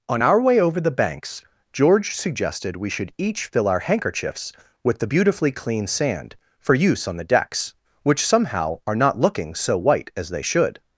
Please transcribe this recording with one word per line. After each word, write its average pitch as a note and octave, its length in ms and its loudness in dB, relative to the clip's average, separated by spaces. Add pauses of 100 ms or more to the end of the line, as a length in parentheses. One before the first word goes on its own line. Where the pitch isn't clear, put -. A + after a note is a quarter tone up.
On A#2 140 2
our E3+ 200 4
way B3+ 180 4
over F3 220 2
the D#3+ 100 0
banks F#2 520 -4 (300)
George F#3 420 4
suggested G2 640 -4
we G2+ 120 -4
should F#2+ 280 -6
each G#3 300 -6
fill A2 200 0
our F#2 140 2
handkerchiefs - 720 -4 (300)
with A#2+ 160 2
the A#2 80 -2
beautifully D3+ 480 2
clean A2+ 360 -4
sand A2+ 480 -4 (240)
for - 140 2
use D3 340 2
on F2 80 -6
the E2+ 80 -8
decks, - 500 0 (280)
which C#3+ 240 2
somehow G#2+ 600 0
are G#2+ 100 -2
not A#2 220 2
looking G#2+ 360 0
so - 240 -2
white A#2+ 380 2
as F2 140 -6
they D#2 140 -6
should. - 380 -2 (180)